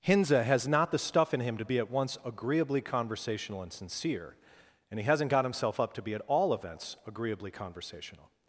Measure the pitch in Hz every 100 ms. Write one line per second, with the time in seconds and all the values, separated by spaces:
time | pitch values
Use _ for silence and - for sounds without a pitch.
0 | - 202 160 139 113 131 127 151 170 156
1 | - 170 160 131 120 110 107 123 113 131
2 | 131 - 127 110 117 156 143 139 - 127
3 | 113 107 - 107 - 98 90 - 90 -
4 | 165 107 78 - - - - _ _ 107
5 | 113 151 143 135 127 120 117 - 113 -
6 | 107 104 - 143 185 113 90 80 - -
7 | - 104 113 101 98 - 95 87 - 82
8 | - 78 76 _